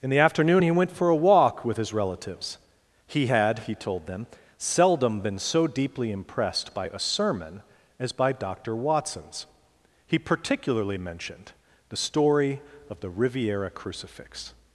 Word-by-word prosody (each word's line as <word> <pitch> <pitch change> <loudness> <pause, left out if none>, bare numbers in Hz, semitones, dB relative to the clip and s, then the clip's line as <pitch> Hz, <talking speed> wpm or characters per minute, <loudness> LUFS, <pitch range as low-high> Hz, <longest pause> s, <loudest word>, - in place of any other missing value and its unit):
In 130 - -4
the 135 +2 +4
afternoon 160 +4 +6
he 170 -2 +4
went 180 +1 +3
for 180 -1 +1
a 165 - +6
walk 180 -4 +6
with 115 -2 -2
his 110 -1 -4
relatives. 95 -4 -5 0.5
He 145 -4 -1
had, 110 -3 +3
he 110 0 -7
told 90 -4 -7
them, 95 +6 -9 0.3
seldom 165 - +3
been 100 -1 -5
so 165 +9 +2
deeply 135 -5 -3
impressed 95 -2 -4
by - - -5
a - - -10
sermon 90 +6 -1 0.4
as 125 -1 -4
by 130 +1 +1
Doctor 110 -1 -7
Watson's. 155 +4 -3 0.6
He 160 - +1
particularly 130 - -2
mentioned 85 -2 -11 0.4
the - - -10
story 145 -2 +2 0.3
of - - -12
the 95 - -9
Riviera 105 -3 -2
crucifix. 60 -6 -12
125 Hz, 150 wpm, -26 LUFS, 105-155 Hz, 0.6 s, afternoon